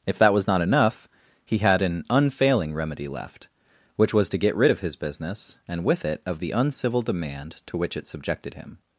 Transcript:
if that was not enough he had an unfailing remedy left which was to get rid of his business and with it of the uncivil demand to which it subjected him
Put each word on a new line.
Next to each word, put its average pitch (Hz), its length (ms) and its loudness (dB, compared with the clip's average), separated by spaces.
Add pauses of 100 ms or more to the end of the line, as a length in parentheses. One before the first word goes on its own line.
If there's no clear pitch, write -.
if 98 140 -2
that 107 140 8
was 101 140 2
not 92 140 2
enough 110 460 2 (380)
he 110 140 -2
had 95 220 4
an 85 280 0
unfailing 135 640 2
remedy 76 340 -6
left 67 400 -12 (480)
which 107 180 4
was 104 160 4
to 98 80 -2
get 98 180 2
rid 131 160 4
of 98 100 2
his 82 160 -4
business 78 720 -8
and 85 160 -4
with 170 200 0
it 78 220 -4
of 80 140 -4
the 85 120 -4
uncivil 123 500 -2
demand 82 680 -6
to - 100 -8
which 85 180 -4
it 78 120 -8
subjected - 460 -6
him - 260 -16 (180)